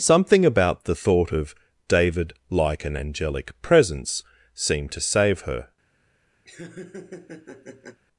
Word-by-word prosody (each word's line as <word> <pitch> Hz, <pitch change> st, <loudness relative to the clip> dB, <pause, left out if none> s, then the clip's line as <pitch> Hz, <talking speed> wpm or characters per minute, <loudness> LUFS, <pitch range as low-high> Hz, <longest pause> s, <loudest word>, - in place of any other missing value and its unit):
Something 185 Hz, +3 st, +5 dB
about 95 Hz, -, +2 dB
the -, -, -2 dB
thought 90 Hz, -1 st, +1 dB
of 75 Hz, -2 st, -4 dB, 0.3 s
David 85 Hz, 0 st, +1 dB, 0.2 s
like 75 Hz, -1 st, -1 dB
an 75 Hz, +1 st, -6 dB
angelic 75 Hz, 0 st, -7 dB
presence 70 Hz, -4 st, +2 dB, 0.3 s
seemed 75 Hz, -2 st, -2 dB
to -, -, -9 dB
save 100 Hz, -3 st, +2 dB
her. -, -, -9 dB
85 Hz, 105 wpm, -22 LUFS, 75-95 Hz, 0.3 s, Something